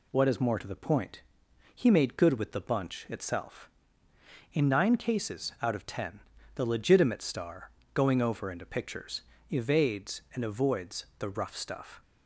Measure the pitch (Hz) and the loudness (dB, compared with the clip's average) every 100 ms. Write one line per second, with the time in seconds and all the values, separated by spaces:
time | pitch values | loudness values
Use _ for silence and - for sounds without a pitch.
0 | _ 135 135 113 123 110 98 95 - 147 | _ 2 2 2 0 0 -4 -10 0 0
1 | 92 - _ _ _ _ _ - 247 185 | 0 -12 _ _ _ _ _ 0 6 6
2 | 127 - 170 123 107 101 - 113 87 - | 4 6 4 4 -4 -6 -2 -2 -2 -12
3 | - 113 - 110 - - - _ _ _ | -10 -10 -4 -4 -6 -18 -20 _ _ _
4 | _ _ - - _ 160 143 135 202 247 | _ _ -20 -20 _ 0 2 4 4 2
5 | - 214 - 85 - - 117 104 - - | 2 -2 -4 -8 -10 -4 -4 -2 -6 -6
6 | 95 101 - - - - 120 117 110 190 | -8 -10 -20 -20 -14 -4 -2 0 6 6
7 | 143 104 - 104 85 90 - _ _ - | 6 0 -8 -8 -10 -12 -18 _ _ 0
8 | 135 127 120 107 98 87 85 - - 92 | 2 2 0 -2 -6 -8 -6 -6 -6 -12
9 | - - - - _ 147 117 156 143 104 | -10 -12 -14 -20 _ -4 2 2 2 0
10 | - - _ 127 117 104 135 110 90 - | -8 -14 _ -6 -4 0 0 0 -4 -12
11 | - _ 104 101 95 - - 87 - - | -14 _ -6 -4 -6 -8 -10 -10 -12 -20
12 | _ _ | _ _